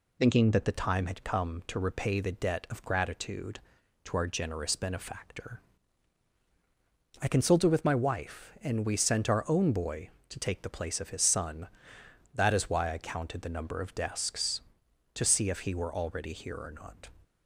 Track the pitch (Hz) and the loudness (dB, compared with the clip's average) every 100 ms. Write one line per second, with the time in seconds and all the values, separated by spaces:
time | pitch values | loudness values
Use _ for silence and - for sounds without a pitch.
0 | _ _ 127 120 110 104 - - - 92 | _ _ 6 8 6 6 2 -2 0 0
1 | 92 92 - 95 87 82 - 101 92 - | 0 -6 -4 -2 -2 -6 -6 -2 -2 -2
2 | 110 98 98 90 95 87 - - - 92 | -2 0 -2 -2 -2 -2 -6 -10 -2 0
3 | 90 90 - 98 104 107 - _ _ _ | 0 -4 -8 -8 -8 -12 -18 _ _ _
4 | - 90 87 - 82 80 76 - 92 90 | -4 -2 -2 -2 -4 -4 -4 -4 -2 -4
5 | - - - - - 117 _ _ _ _ | -8 -12 -12 -14 -12 -16 _ _ _ _
6 | _ _ _ _ _ _ _ _ _ _ | _ _ _ _ _ _ _ _ _ _
7 | _ - 131 135 - 175 175 160 151 135 | _ -4 2 2 6 6 6 4 4 2
8 | 135 101 73 - - - 139 113 107 104 | 2 0 -6 -14 -20 -10 -2 0 2 2
9 | - 110 110 107 - 143 185 98 82 78 | 2 2 4 2 4 4 4 2 0 -6
10 | 76 - _ - - 98 - - 82 - | -10 -18 _ -4 -2 -2 -6 -6 -4 -4
11 | - 92 - 104 82 78 95 - - - | -6 0 2 2 0 -6 -12 -14 -20 -20
12 | - - _ - 101 104 - 85 85 82 | -20 -20 _ 2 4 4 2 0 0 -4
13 | - 82 82 90 87 82 80 85 90 - | -6 -6 -6 -6 -6 -6 -4 -6 -6 -4
14 | 82 - - - - - - _ _ _ | -4 -4 -6 -2 -4 -4 -10 _ _ _
15 | _ - 117 - 101 87 - 87 85 - | _ -2 2 4 2 -2 -4 -2 -4 -2
16 | 82 85 80 80 - 82 78 78 - - | -4 -4 -8 -10 -10 -10 -10 -12 -16 -16
17 | - - _ _ | -20 -20 _ _